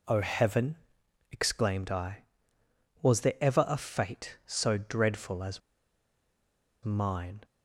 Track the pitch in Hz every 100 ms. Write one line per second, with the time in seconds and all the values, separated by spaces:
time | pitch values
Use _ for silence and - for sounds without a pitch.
0 | - 110 95 - 113 117 131 160 _ _
1 | _ _ _ - - - 98 95 95 92
2 | 90 101 _ _ _ _ _ _ _ _
3 | 131 117 - - 139 135 - 143 - -
4 | 95 120 - - - - 117 104 104 113
5 | 110 101 - 92 95 - _ _ _ _
6 | _ _ _ _ _ _ _ _ 107 104
7 | 101 92 87 104 - _